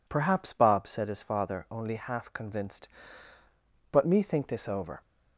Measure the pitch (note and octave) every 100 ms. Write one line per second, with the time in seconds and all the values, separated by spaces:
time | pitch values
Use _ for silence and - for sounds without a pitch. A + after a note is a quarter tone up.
0 | _ D3 F#2+ F#2+ - - A2+ G2 - -
1 | G#2 G2+ - G#2+ F#2+ F#2+ - A2+ A2+ A2
2 | - A#2+ - - A2 G#2 G2 - - -
3 | - - - - _ _ _ _ _ D3
4 | E3 G3+ G3 D#3 C3 A#2 - G2 E2+ -
5 | _ _ _